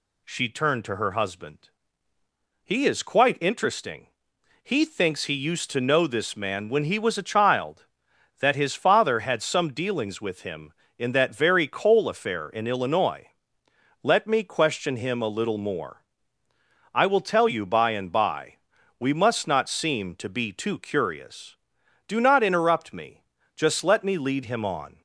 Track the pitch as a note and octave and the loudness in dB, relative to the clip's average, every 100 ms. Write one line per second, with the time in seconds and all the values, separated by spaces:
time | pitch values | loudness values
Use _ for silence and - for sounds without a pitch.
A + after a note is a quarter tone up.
0 | _ _ - - A#2+ - D#3 B2+ G#2+ G2 | _ _ -16 -6 -4 0 -2 -2 -4 -4
1 | G#2 G#2 G2+ - D#2 D2+ _ _ _ _ | -2 -2 -4 -6 -16 -18 _ _ _ _
2 | _ _ _ _ _ _ _ A3 C4+ A2 | _ _ _ _ _ _ _ 0 0 -2
3 | - G#3 B3 - E3+ - C3 - G2 D#2 | 0 4 4 4 -2 -2 -4 -6 -12 -14
4 | _ _ _ _ _ _ - C#4 D4+ - | _ _ _ _ _ _ -2 0 0 2
5 | E3+ C#3+ - C#3+ C#3+ E3+ - C3+ B2+ D#3 | 0 0 -6 -4 -4 -4 -4 -2 2 2
6 | E3 A#2 - - G2 G2 G#2+ C#3+ D3+ G#3+ | 2 -2 -4 -6 -4 -4 -4 -4 -2 -2
7 | A3+ G#3 F#3 G#3 G3+ B2 D#2 D#2 _ _ | -2 -4 -2 4 4 4 -2 -14 _ _
8 | _ _ _ _ C#3+ C#3 C#3+ - F#3 G#3 | _ _ _ _ 0 2 -2 0 4 6
9 | F3+ A#2 A2+ A#2 - F#3 E3 B2+ F#3+ F3+ | 4 0 -2 -4 0 0 0 -4 -4 -4
10 | G2+ F2+ G2+ - G2 D#2 D2+ _ _ _ | -4 -6 -8 -8 -10 -12 -16 _ _ _
11 | A#2+ C3+ C3 A2 D#3+ F#3 D3 - G#3 A3+ | -2 2 0 2 2 2 0 0 4 4
12 | C3+ - G#2 F2 D2+ A2 A2+ B2+ B2+ E3+ | 4 -4 -6 -6 -6 -6 -4 -2 0 0
13 | C#3+ C#2+ - _ _ _ _ _ _ _ | 0 -4 -18 _ _ _ _ _ _ _
14 | B2+ F#3 G#3+ A3 F#3+ - D#3 - D3+ B2+ | 2 2 2 -2 -2 2 2 2 -6 -4
15 | B2+ A#2+ A2 G#2+ A#2 G#2+ G#2 F2+ C#2+ - | -4 -2 -2 -2 -2 -2 -4 -4 -8 -16
16 | _ _ _ _ _ _ _ _ _ A#2+ | _ _ _ _ _ _ _ _ _ 0
17 | F#3 G3 - G#3+ A#3 A2+ F#2+ A2+ A#2 G#2+ | 2 2 2 2 2 0 0 2 2 0
18 | F#2 A2 G2+ D2 C2+ _ _ _ _ _ | -2 0 0 -2 -12 _ _ _ _ _
19 | B2+ D3 G#3 - - C#3 - - D#3+ B2+ | -2 2 2 2 0 0 0 -4 -2 -2
20 | F#2 E2 G#2 G2 A2+ F#2 G#3 F3 - D3 | -4 -8 -8 -6 -6 -6 -6 -6 -2 -2
21 | G#2 D2 B1+ - - _ _ _ _ _ | -2 -4 -14 -18 -20 _ _ _ _ _
22 | - A3 B3+ C#4 G#3 F3 E3 D#3+ - F2 | -6 2 4 4 4 2 2 0 -2 -14
23 | C#2 _ _ _ _ - D#3 - D#3+ G#3 | -14 _ _ _ _ -2 -2 0 2 2
24 | G3 F#3 C3+ C3+ A#2 A#2+ G#2 E2 C#2+ - | 2 -2 -2 -4 -4 -4 -4 -4 -10 -16